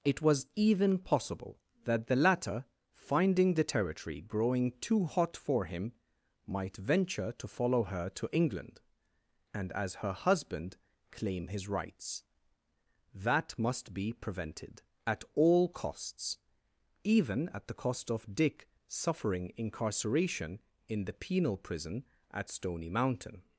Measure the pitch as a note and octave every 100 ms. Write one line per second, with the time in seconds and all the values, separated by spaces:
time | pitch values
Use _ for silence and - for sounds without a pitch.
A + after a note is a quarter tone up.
0 | D3 C3+ D#3 C#3+ - - G#3+ F#3+ G3 F#3
1 | - - - - - A2+ _ _ A#2+ A#2
2 | A#2 B2+ E3+ F#3 - G#2 - _ _ _
3 | - D3 F#3+ F#3 F#3 D#3+ D#3 B2 F2+ -
4 | - D#2 G2 G#2+ A#2 B2+ B2 - - A3
5 | F3 - E3+ - - C3 E2+ F2 G#2+ _
6 | _ _ _ _ - F#2+ F#2 - G2 F3+
7 | F#3 - G2 - - - B2 B2+ G2+ F#2+
8 | F2 - - D#3 E3 F#2 - - _ _
9 | _ _ _ _ _ G#2 F#2+ - F#2+ -
10 | G2+ F#2+ - F#3 - D#2+ F2 - _ _
11 | _ - G#2+ F2+ E2 G2+ G2 F#2+ E2+ _
12 | - - _ _ _ _ _ _ _ _
13 | _ F#2+ G#2 D3 - - A2+ A#2+ - G2
14 | G#2 - - F2+ D#2+ - - - _ _
15 | - G#2+ - - D#3+ F3 F3 - - -
16 | - - - - _ _ _ _ _ _
17 | G#3 A3 C3 G2+ E3 G2+ - A2 B2 B2
18 | - A2+ - G2+ D#3 - - _ _ -
19 | - D#3+ A2 F2+ F2+ - A2 - A2 -
20 | G#2+ C#3 F3 - D#2+ F#2 _ _ - A2
21 | F2+ - - F3+ D#3+ G2 - E2 D#2+ A2
22 | - _ _ - G2+ - F#2 E2+ E2 G2+
23 | C3 B2 - E2+ _